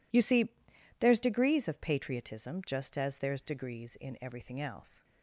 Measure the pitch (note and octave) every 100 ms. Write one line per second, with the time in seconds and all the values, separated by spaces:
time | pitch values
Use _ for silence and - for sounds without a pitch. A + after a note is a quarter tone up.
0 | _ A#3+ - B3 A#3 _ _ - - _
1 | A#3 A#3 B3 G#3 C4 D#4 G#3+ - - C#3+
2 | - B2 - A2 B2 F3+ - C3+ C3+ -
3 | C#3 - C#3 C#3 - C3+ C3 A#2 A#2 -
4 | C3+ B2 B2+ A#2+ - B2+ C#3+ F#2+ - -
5 | _ _